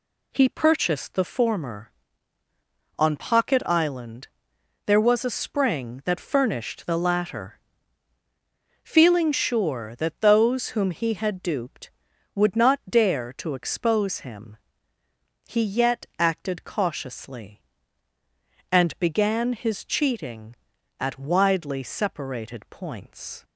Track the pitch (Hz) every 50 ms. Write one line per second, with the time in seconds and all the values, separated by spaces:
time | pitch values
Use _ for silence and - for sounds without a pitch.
0 | _ _ _ _ _ _ _ - 269 254 _ - - 311 320 - - - 151 -
1 | - - _ - 180 - - - 240 226 220 180 147 123 107 104 113 _ _ _
2 | _ _ _ _ _ _ _ _ _ _ _ _ _ _ _ _ _ _ _ -
3 | 151 156 151 - - - 233 226 226 - 269 254 - - 175 170 160 151 135 127
4 | 120 117 113 120 - _ _ _ _ _ _ _ _ _ _ _ _ - 208 214
5 | 214 233 240 233 - 247 - - - - - 285 277 240 170 139 123 117 120 135
6 | _ - 175 - - - - 277 277 233 147 117 117 - - - - - 170 170
7 | 175 180 175 180 175 - - 117 95 98 - _ _ _ _ _ _ _ _ _
8 | _ _ _ _ _ _ _ _ _ _ _ _ _ _ _ _ _ - - 320
9 | 320 349 349 349 330 311 277 - - - 247 226 202 160 135 120 113 107 117 -
10 | 160 165 _ _ - 208 208 214 226 240 254 254 - - - 220 196 190 165 -
11 | 233 226 214 175 220 214 196 180 - 180 156 127 117 127 _ - - - _ _
12 | _ _ _ _ _ _ _ 196 208 208 - 226 233 262 277 - _ - - 233
13 | 220 196 160 131 117 120 131 - - 170 139 127 - - - - - 233 226 214
14 | 202 190 - - - 131 110 104 107 101 110 _ _ _ _ _ _ _ _ _
15 | _ _ _ _ _ _ _ _ _ - - 233 226 202 196 233 240 240 240 _
16 | - _ _ - 170 165 160 _ _ 190 180 170 _ - - - 196 170 - -
17 | - 165 - - - - 135 120 107 101 104 _ _ _ _ _ _ _ _ _
18 | _ _ _ _ _ _ _ _ _ _ _ _ _ _ - 180 175 165 - _
19 | 180 170 156 - 208 208 220 226 240 247 247 - - 226 208 - - - - -
20 | 302 277 247 - - 123 117 110 110 110 120 _ _ _ _ _ _ _ _ _
21 | - 135 - - 135 143 170 185 196 196 196 180 160 143 139 135 131 - - -
22 | 214 196 _ - 143 131 131 117 110 - 117 113 - _ - - 190 160 127 104
23 | - - _ - - - - - _ _ _